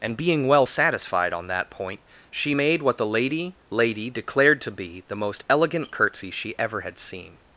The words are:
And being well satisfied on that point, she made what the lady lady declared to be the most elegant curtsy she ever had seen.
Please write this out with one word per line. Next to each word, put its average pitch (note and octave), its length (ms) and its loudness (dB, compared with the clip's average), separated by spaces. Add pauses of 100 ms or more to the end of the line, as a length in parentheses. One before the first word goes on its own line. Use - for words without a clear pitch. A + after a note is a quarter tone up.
And A2 160 -4
being D3+ 300 2
well C#3 180 6
satisfied F#2+ 680 0
on F2+ 140 -8
that F#2 220 -4
point, F#2+ 300 -10 (300)
she - 240 -2
made D3 320 2
what B2+ 140 2
the A2+ 80 0
lady C3+ 500 -2 (140)
lady A2+ 400 0
declared C#3 520 4
to A2+ 100 -6
be F#2 360 -10
the G2+ 80 -6
most G#2 340 -4
elegant D#3 400 2
curtsy G2+ 400 0
she - 280 -8
ever A2 240 -4
had F2+ 180 -10
seen. F2+ 400 -14 (160)